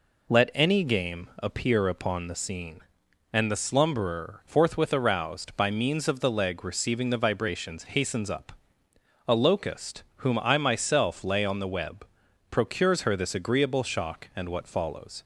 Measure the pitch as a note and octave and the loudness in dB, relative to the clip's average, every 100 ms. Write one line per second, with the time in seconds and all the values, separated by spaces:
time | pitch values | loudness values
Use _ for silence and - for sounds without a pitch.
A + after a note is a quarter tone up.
0 | _ _ _ A#2 B2 - D#3+ G3 D#3 G#2+ | _ _ _ 6 6 4 4 4 2 0
1 | F2 E2+ F2 - G#2 - B2+ A2 F#2+ F2+ | 0 -6 -10 -6 -6 -2 2 4 2 0
2 | G2+ F2+ F2 E2 - F2+ E2+ D#2+ - _ | -4 -4 -6 -8 -8 -8 -10 -14 -20 _
3 | _ _ _ A2+ A2 G#2 - C3 D#3+ C3 | _ _ _ 0 2 -2 0 2 2 2
4 | F#2 E2+ D#2+ G2+ _ D3 D#3+ - D#3 C#3+ | -2 -4 -8 -16 _ 4 4 2 0 2
5 | A#2 F#2 D#2+ E2 - - G2+ G#2+ B2+ D#3 | 2 2 -2 -8 -10 0 0 2 0 0
6 | D3 C3+ C#3 G#2+ F#2 F2 F#2 - - A#2 | -2 0 0 2 0 -2 -6 -4 -2 -2
7 | B2+ A#2+ A2+ G2+ A2 E2+ - E2 - - | 0 2 2 2 -2 -4 -8 -12 -4 -2
8 | - A#2 F#2+ D#2+ - - _ _ _ _ | 0 -4 -4 -6 -8 -20 _ _ _ _
9 | _ _ - A#2 C#3+ G3+ - D#2+ - - | _ _ 0 4 4 4 -2 -8 -12 -14
10 | - _ C3 A#2 A#2+ C#3+ C#3+ A2+ - D3+ | -20 _ 0 0 2 2 2 0 2 2
11 | G2 - F#2+ G2 G2+ G2+ F#2+ F#2 D2+ F#2 | 2 -2 -2 0 0 -2 -4 -4 -6 -10
12 | - _ _ _ _ - A2+ - F#3 F3 | -20 _ _ _ _ -2 -2 0 0 2
13 | A#2+ G2 F#2 F#2+ F2 C3 C#3 C3+ A#2+ - | 0 0 -2 -4 0 0 2 -2 -2 -4
14 | D#2+ - - - F2+ F2 - F#2+ E2 A#1+ | -4 -8 -12 -8 -6 -6 -4 -4 -4 -6
15 | G1+ - | -14 -16